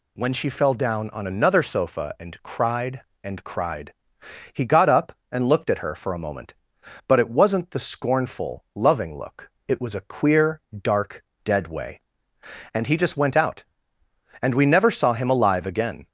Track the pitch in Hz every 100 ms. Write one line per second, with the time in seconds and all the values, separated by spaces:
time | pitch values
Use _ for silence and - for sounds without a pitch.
0 | _ - 123 131 143 - 139 117 127 110
1 | 107 110 98 98 156 185 - 104 87 -
2 | 76 - 87 - - - 117 120 127 127
3 | _ _ 98 95 - - 87 76 76 _
4 | _ _ - - - - 120 156 180 135
5 | - - _ 123 123 165 - 101 82 76
6 | 95 87 78 67 58 _ _ _ - -
7 | - 127 113 120 202 190 175 135 - -
8 | 113 131 127 - 78 62 _ 101 127 135
9 | 85 71 - - - _ - 123 120 95
10 | _ - 147 156 156 156 _ 104 117 104
11 | 101 - _ _ - 101 85 78 64 -
12 | _ _ _ _ - - - 110 113 160
13 | 175 143 143 151 156 - _ _ _ _
14 | _ _ _ - 131 120 143 165 220 -
15 | 131 113 127 131 104 92 90 92 113 71
16 | -